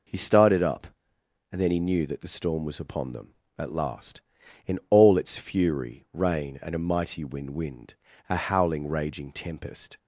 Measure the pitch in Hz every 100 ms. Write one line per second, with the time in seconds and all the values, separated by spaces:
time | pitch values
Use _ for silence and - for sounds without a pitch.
0 | _ 101 - 107 107 92 85 64 - _
1 | _ _ _ _ _ 90 92 87 87 90
2 | 73 71 87 - 87 80 78 71 69 80
3 | 65 58 50 _ _ - 73 78 71 55
4 | - - _ _ - - - 92 _ 104
5 | 107 92 - - - 95 87 71 60 62
6 | _ 78 90 80 71 67 82 82 85 87
7 | 85 - 71 69 69 73 78 62 60 -
8 | _ - _ 87 - 95 87 78 73 78
9 | 76 73 71 - 85 78 - - - -